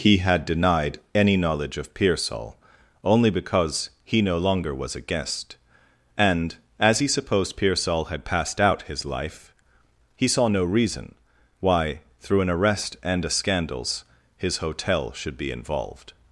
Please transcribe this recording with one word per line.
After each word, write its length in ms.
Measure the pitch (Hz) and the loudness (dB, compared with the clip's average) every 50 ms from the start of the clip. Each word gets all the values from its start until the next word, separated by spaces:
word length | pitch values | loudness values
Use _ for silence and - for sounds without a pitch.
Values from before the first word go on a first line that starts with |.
He 160 | - 107 104 | 8 6 6
had 280 | 92 90 95 90 85 71 | 6 6 2 2 2 2
denied 540 | 85 82 82 90 92 87 80 73 73 - - _ _ _ | -2 -2 2 2 2 2 2 0 -4 -6 -8 _ _ _
any 240 | 104 101 101 98 | 2 4 4 4
knowledge 400 | 92 87 82 78 73 73 67 - | 2 2 0 -2 -2 -4 -6 -6
of 160 | 80 71 - _ | -10 -10 -10 _
Pearsall 640 | - 101 92 80 - - - 57 57 55 - - _ _ _ _ _ _ _ _ _ - | 2 2 2 2 2 -4 -6 -6 -8 -10 -12 -16 _ _ _ _ _ _ _ _ _ 2
only 260 | 92 107 117 117 110 | 4 4 6 4 4
because 640 | 85 90 82 - - 95 85 78 71 - - - _ _ _ | 2 0 -4 0 0 0 0 0 -2 -6 -8 -8 _ _ _
he 200 | - - 113 104 | 0 2 2 2
no 160 | 95 87 85 | 2 0 0
longer 340 | 87 95 95 92 87 78 69 | 2 0 0 0 -2 -4 -6
was 220 | 65 65 64 - | -6 -6 -8 -8
a 40 | 71 | -12
guest, 580 | 65 - 90 78 69 - - - - _ - _ _ _ _ _ _ _ _ _ _ _ _ | -8 -6 -6 -6 -4 -6 -8 -10 -10 _ -18 _ _ _ _ _ _ _ _ _ _ _ _
and, 400 | - 104 98 90 82 82 82 - - _ _ _ - | 2 2 2 4 2 -2 -4 -6 -10 _ _ _ 2
as 200 | 104 110 113 - | 4 4 4 4
he 100 | 143 135 | 0 0
supposed 480 | - 143 - - 117 98 92 - - | 0 -2 -2 0 0 0 0 -2 -4
Pearsall 480 | - 104 98 90 - - 90 85 80 78 | 0 0 0 0 0 -2 -2 -2 -2 -2
had 200 | - 80 73 - | -4 -8 -8 -6
passed 360 | - 92 85 78 - - - | -2 -2 -2 -2 -2 0 2
out 220 | 101 101 87 - | 2 2 2 0
his 220 | - - 76 - - | -4 -10 -10 -8 -8
life, 480 | 71 67 64 73 80 - - - _ _ _ _ _ _ _ _ _ _ _ _ _ _ | -6 -6 -6 -6 -8 -10 -14 -20 _ _ _ _ _ _ _ _ _ _ _ _ _ _
he 140 | _ 127 123 | _ -2 0
saw 180 | - 139 123 | 2 2 2
no 160 | 110 101 95 | 2 4 2
reason, 540 | 90 87 95 117 117 101 - 65 50 50 - _ _ _ _ _ _ _ _ _ | 2 2 2 2 2 2 -2 -6 -12 -14 -18 _ _ _ _ _ _ _ _ _
why, 400 | - 95 90 85 80 78 - - _ _ _ _ | 2 2 4 4 2 -2 -6 -8 _ _ _ _
through 220 | - - 101 98 | -4 0 2 2
an 60 | 92 90 | 2 2
arrest 480 | 87 85 98 107 104 98 - - - - | 2 2 2 2 2 0 -6 -10 -12 -8
and 220 | - 90 92 90 80 | -4 -2 -2 -2 -2
a 60 | 76 | -2
scandals, 720 | - - - 104 98 87 82 71 65 62 60 - - - - _ _ _ _ _ _ | -4 -2 -2 0 -2 -2 -2 -4 -8 -8 -6 -8 -8 -8 -10 _ _ _ _ _ _
his 220 | _ - 90 - - | _ -4 -4 -4 -2
hotel 520 | 92 80 76 - - - 92 80 65 57 | -4 -6 -6 -6 -4 -2 -2 -2 -2 -6
should 260 | - - - 80 69 | -10 -10 -10 -10 -8
be 140 | 69 76 67 | -6 -8 -6
involved. 640 | 60 60 58 - 76 67 53 50 - - - - _ _ _ _ | -6 -8 -6 -6 -4 -4 -4 -8 -12 -18 -20 -20 _ _ _ _